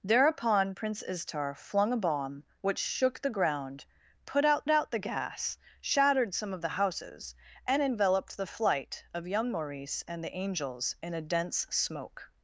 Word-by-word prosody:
Thereupon 225 -4 +5
Prince 215 +2 -4
Istar 155 -6 -3
flung 200 +10 +1
a - - +2
bomb 145 -7 -1 0.2
which 195 0 0
shook 255 -1 +1
the 280 - +1
ground, 145 - -1 0.4
put 285 - +2
out 295 -1 +4
out 305 -1 +4
the - - -2
gas, - - -3 0.2
shattered 275 - +4
some 210 +1 -2
of 185 -2 -6
the 180 +4 -1
houses, 195 -3 -3 0.3
and 275 +3 +4
enveloped 200 -8 +2
the 195 -1 -4
flight 170 - -1
of 170 0 -5
young 220 +6 0
Maurice 145 -5 -4
and 170 -1 -6
the - - -6
angels 145 - -2
in 170 0 -6
a 165 - -3
dense 170 +2 0
smoke. - - -2
190 Hz, 165 wpm, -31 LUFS, 160-230 Hz, 0.4 s, Thereupon